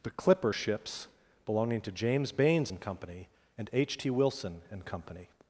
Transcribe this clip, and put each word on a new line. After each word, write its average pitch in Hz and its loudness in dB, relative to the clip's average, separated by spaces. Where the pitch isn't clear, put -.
The 113 -6
clipper 185 4
ships - -4
belonging 113 2
to 101 -6
James 123 0
Baines 151 4
and 92 -8
Company, 90 -10
and 104 -8
H 139 0
T 135 -2
Wilson 123 0
and 92 -10
Company. 87 -10